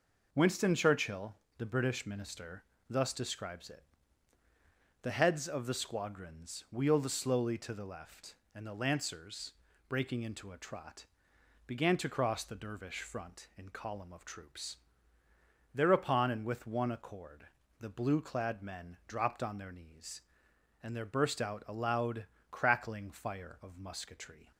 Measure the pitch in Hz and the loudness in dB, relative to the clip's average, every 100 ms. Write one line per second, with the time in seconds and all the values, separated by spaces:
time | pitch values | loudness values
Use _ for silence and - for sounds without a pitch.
0 | _ _ _ 135 180 - 202 165 160 147 | _ _ _ 6 6 6 4 6 6 6
1 | - 98 104 - _ - 110 123 123 123 | 2 -4 -8 -12 _ -10 -2 2 2 0
2 | 107 101 101 - 85 95 _ _ _ 123 | -4 -6 -8 -10 -10 -12 _ _ _ 0
3 | 131 - 123 - 95 87 - - _ _ | 0 0 -6 -4 -6 -8 -14 -18 _ _
4 | _ _ _ _ _ _ _ _ _ _ | _ _ _ _ _ _ _ _ _ _
5 | 123 123 170 156 156 143 120 127 - 113 | -4 6 4 4 -2 -2 -2 -2 -2 -4
6 | 104 98 87 80 82 - - 110 139 151 | -4 -8 -12 -14 -12 -14 -8 0 6 6
7 | 135 - 131 127 117 113 - 104 98 85 | 4 -2 2 4 4 -2 -4 -8 -8 -10
8 | 80 - - - _ 104 107 101 131 147 | -14 -18 -20 -20 _ -12 -10 0 2 2
9 | - 82 87 - - _ _ _ _ 131 | -2 -8 -12 -12 -12 _ _ _ _ 0
10 | 135 120 113 104 101 87 - 101 80 - | 0 -2 -4 -8 -12 -12 -10 -10 -12 -18
11 | - _ _ _ _ _ - 120 165 180 | -20 _ _ _ _ _ -10 2 4 4
12 | - - 120 110 - 101 107 104 92 - | 2 2 2 2 -6 -10 -8 -8 -8 -10
13 | - - 87 - - - 92 - 110 104 | -8 -8 -10 -16 -18 -16 -14 -8 -8 -8
14 | 90 87 - - 76 - - - _ _ | -10 -14 -14 -14 -14 -10 -10 -12 _ _
15 | _ _ _ _ _ _ _ 120 165 190 | _ _ _ _ _ _ _ 2 6 6
16 | - 123 123 113 110 120 113 117 123 113 | 6 6 6 2 -2 -4 -2 0 0 -2
17 | - 98 80 73 - _ _ _ 110 95 | -8 -12 -14 -18 -20 _ _ _ -12 -2
18 | 123 151 147 123 117 110 98 92 87 87 | 2 2 2 -2 -2 -4 -8 -10 -12 -16
19 | - 110 117 - 113 104 95 90 80 78 | -10 0 0 0 -6 -4 -10 -12 -16 -16
20 | - - _ _ _ _ _ _ 117 117 | -14 -14 _ _ _ _ _ _ -6 -4
21 | 107 135 143 - 107 104 - 110 117 117 | -2 2 2 2 -2 -4 -8 -2 2 4
22 | 120 113 101 _ _ - 127 120 - 107 | 2 -2 -10 _ _ 4 6 6 2 -8
23 | 98 - 113 98 87 85 95 87 95 90 | -10 -6 -6 -6 -10 -14 -16 -10 -10 -8
24 | - 85 - 78 - | -10 -12 -16 -16 -20